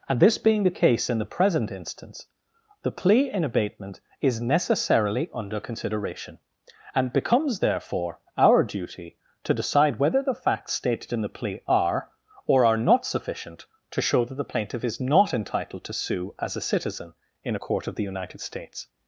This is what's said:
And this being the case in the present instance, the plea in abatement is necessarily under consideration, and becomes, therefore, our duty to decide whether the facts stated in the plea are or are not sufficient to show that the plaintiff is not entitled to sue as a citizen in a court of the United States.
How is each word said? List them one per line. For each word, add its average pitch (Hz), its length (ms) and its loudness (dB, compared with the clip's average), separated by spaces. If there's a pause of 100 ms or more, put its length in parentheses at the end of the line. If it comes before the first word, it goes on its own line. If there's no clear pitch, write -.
And 131 100 2
this - 180 6
being 214 260 2
the 185 80 4
case 131 380 2
in 117 100 0
the 107 60 0
present 170 460 0
instance, - 560 -12 (560)
the - 80 0
plea 247 380 2
in 185 140 -2
abatement 107 580 -2 (200)
is 120 200 0
necessarily 123 920 2
under 104 260 -6
consideration, 104 800 -6 (560)
and 127 180 0
becomes, 254 460 0
therefore, 90 600 -2 (180)
our 170 260 6
duty 90 540 -8 (260)
to - 100 0
decide 127 460 2
whether 185 220 2
the 269 120 -2
facts - 400 -2
stated - 380 -2
in 113 100 -2
the 107 80 -4
plea 101 380 -6
are 101 420 2 (360)
or 131 200 4
are 113 120 4
not 160 280 4
sufficient - 600 -6 (260)
to - 100 -2
show 123 240 2
that 131 100 -12
the 139 80 -4
plaintiff 113 400 -4
is 120 160 -4
not 147 340 2
entitled 104 500 -4
to - 100 -10
sue 95 460 -4
as - 160 -6
a 110 60 -4
citizen - 520 -4 (300)
in 117 120 -2
a 107 40 -2
court 101 300 -2
of 95 80 -6
the - 80 -2
United 95 380 -6
States. - 460 -12 (200)